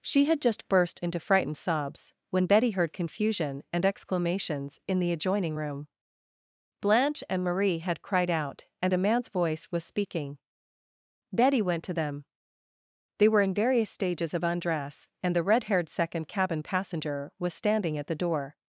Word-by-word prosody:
She 280 0 +4
had 320 -1 +2
just 235 -5 +1
burst 180 -2 +3
into 175 0 -3
frightened 170 -5 +2
sobs, 155 -4 -3 0.2
when 185 0 +2
Betty 220 +5 +5
heard 175 -5 0
confusion 170 -5 -2
and 175 +2 0
exclamations 175 -7 -1
in 190 -1 +1
the 175 -1 +1
adjoining 170 0 0
room. 150 -1 -6 0.9
Blanche 250 +9 +3
and 185 -1 -1
Marie 180 0 +1
had 170 0 -3
cried 180 -2 +1
out, 150 -4 -3 0.2
and 185 +1 +1
a 185 +1 +2
man's 235 +3 +2
voice 170 -4 -2
was 170 -1 -2
speaking. 165 -8 -4 0.9
Betty 255 +1 +5
went 175 -4 0
to 180 - -2
them. 145 -4 -3 0.9
They 210 - +8
were 215 -1 +6
in 195 -1 +2
various 225 0 +2
stages 175 -4 -2
of 175 0 -1
undress, 165 -4 -2
and 180 -1 0
the 170 - +3
red 220 +6 +4
haired 180 -6 +1
second 165 -2 -3
cabin 185 -6 -1
passenger 155 -6 -3
was 180 -1 -2
standing 200 -8 0
at 145 - -7
the 165 - -2
door. 150 -4 -2
175 Hz, 165 wpm, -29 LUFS, 160-200 Hz, 0.9 s, They